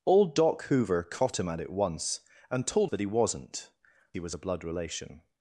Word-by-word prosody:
Old 190 Hz, -2 st, +7 dB
Doc 160 Hz, +2 st, +4 dB
Hoover 100 Hz, -11 st, +2 dB
caught 130 Hz, +9 st, -1 dB
him 90 Hz, -, -1 dB
at 80 Hz, 0 st, -4 dB
it -, -, -9 dB
once 95 Hz, -4 st, -1 dB, 0.3 s
and 125 Hz, 0 st, -1 dB
told 210 Hz, -3 st, +2 dB
that 100 Hz, -, -4 dB
he 100 Hz, -, 0 dB
wasn't, 100 Hz, -, -1 dB, 0.4 s
he 95 Hz, -, -7 dB
was 85 Hz, -1 st, -7 dB
a -, -, -6 dB
blood 90 Hz, -4 st, -5 dB
relation. 85 Hz, 0 st, -6 dB
100 Hz, 200 wpm, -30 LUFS, 85-130 Hz, 0.4 s, Old